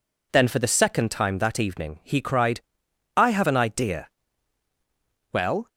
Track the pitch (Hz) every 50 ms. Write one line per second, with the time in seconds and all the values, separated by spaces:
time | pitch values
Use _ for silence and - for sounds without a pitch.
0 | _ _ _ _ _ _ - 135 127 120 - 123 123 120 - - 220 202 - -
1 | 117 107 - - 110 98 98 92 110 113 - - 113 98 90 - 82 76 78 -
2 | _ - - 139 - - 139 127 120 117 120 - _ _ _ _ _ _ _ _
3 | _ _ _ - 220 247 220 190 196 160 135 127 120 113 - - 127 104 85 78
4 | - _ _ _ _ _ _ _ _ _ _ _ _ _ _ _ _ _ _ _
5 | _ _ _ _ _ _ - 104 90 95 139 202 240 _ _